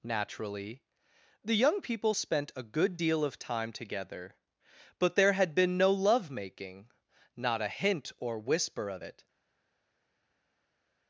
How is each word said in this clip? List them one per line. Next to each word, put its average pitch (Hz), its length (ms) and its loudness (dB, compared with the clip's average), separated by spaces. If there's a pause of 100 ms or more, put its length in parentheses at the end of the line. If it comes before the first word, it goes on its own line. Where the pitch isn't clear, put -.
Naturally, 104 760 -4 (600)
the 220 120 2
young 277 260 4
people 220 320 0
spent 147 440 -2
a 127 80 -8
good 160 340 0
deal 160 280 2
of 139 140 -4
time 113 340 -4
together. 98 640 -8 (640)
But 180 180 2
there 196 160 6
had 185 220 2
been 180 220 2
no 190 140 6
love 196 400 2
making, 98 600 -10 (460)
not 120 260 0
a 104 60 0
hint 170 500 -2
or 117 200 -4
whisper 117 500 -2
of 92 160 -8
it! - 220 -14 (1900)